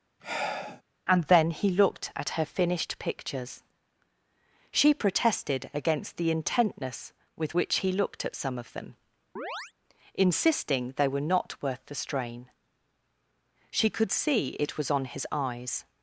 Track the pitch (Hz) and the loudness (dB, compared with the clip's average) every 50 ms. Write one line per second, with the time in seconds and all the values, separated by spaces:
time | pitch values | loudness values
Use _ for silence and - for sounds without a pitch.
0 | _ _ _ _ - - - - - - - - - - - - _ _ _ _ | _ _ _ _ -10 -6 -4 -4 -2 -4 -4 -6 -8 -10 -14 -16 _ _ _ _
1 | _ - 185 180 160 - 185 170 156 165 160 - - 202 175 180 202 - - - | _ 2 2 2 6 8 6 6 8 4 0 0 0 2 4 4 4 4 2 -4
2 | - - - - 143 - - - 156 - - - 180 170 180 170 - - - _ | -10 -8 -6 -6 -6 -4 -2 -2 -2 -2 0 0 0 0 0 -2 -4 -8 -8 _
3 | - 175 - - - - - 131 123 123 - - _ _ _ _ _ _ _ _ | -4 -6 -6 -4 -8 -6 -6 -6 -6 -8 -12 -16 _ _ _ _ _ _ _ _
4 | _ _ _ _ _ _ _ _ _ _ _ _ _ _ - - - 302 294 - | _ _ _ _ _ _ _ _ _ _ _ _ _ _ 0 4 6 6 4 6
5 | - 196 - - - 233 - - - - 135 131 - - - - - 165 156 151 | 2 0 2 4 2 2 0 0 -2 -2 -2 -2 -2 -4 -6 0 2 2 0 0
6 | 196 - - - 170 165 160 160 156 - - - 233 208 - - 135 127 - - | -2 -8 -6 -2 0 2 2 0 -2 0 2 2 2 2 0 -4 -6 -6 -6 -8
7 | - - _ _ _ _ _ - 160 147 - 175 - _ - - - 190 185 190 | -16 -16 _ _ _ _ _ -4 -4 0 2 0 0 _ -2 0 0 0 2 0
8 | 202 - - - - - - - - 135 127 123 117 - - - - - 120 _ | -2 -2 -2 -6 -6 -6 -4 -2 -4 -4 -4 -4 -8 -8 -8 -10 -10 -10 -16 _
9 | _ _ _ _ _ _ _ - - 508 932 - - - _ _ _ _ _ _ | _ _ _ _ _ _ _ -8 -8 -8 -8 -10 -12 -14 _ _ _ _ _ _
10 | _ - _ - 185 185 - - - 330 - - - - 139 127 123 127 131 - | _ -12 _ 2 4 4 4 4 2 2 2 2 -2 -2 -2 -2 -2 -4 0 0
11 | 143 139 135 139 143 156 185 - - - - _ - 139 127 - _ - 143 - | 2 2 2 0 0 2 2 0 0 -2 -10 _ -4 -4 -4 -4 _ -10 -8 -8
12 | - - - 135 123 117 117 120 123 - _ _ _ _ _ _ _ _ _ _ | -6 -2 -2 -2 -2 -2 -6 -10 -12 -16 _ _ _ _ _ _ _ _ _ _
13 | _ _ _ _ _ _ _ _ _ _ _ _ _ _ - - - 214 - - | _ _ _ _ _ _ _ _ _ _ _ _ _ _ -2 0 0 0 2 0
14 | 220 190 - - - 302 294 220 147 127 - - 147 - - - 147 - 147 135 | 0 0 0 -2 0 0 2 2 0 -2 0 -2 -2 -2 -2 -4 0 0 0 0
15 | 135 127 - 139 - - - 147 139 127 120 120 123 123 - - - _ _ _ | 0 -2 -6 -8 -6 -4 -2 -2 -2 -2 -2 -4 -6 -8 -8 -8 -10 _ _ _